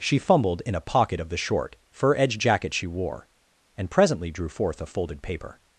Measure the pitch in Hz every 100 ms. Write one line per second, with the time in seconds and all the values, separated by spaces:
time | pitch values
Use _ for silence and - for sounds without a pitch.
0 | - 143 - 175 101 87 - 90 - 131
1 | 113 87 82 85 - 95 60 - _ -
2 | 135 143 135 117 117 104 82 - 90 87
3 | 87 62 _ _ _ _ _ - 95 -
4 | 190 101 85 80 82 - 95 76 80 -
5 | 85 73 - 85 - - _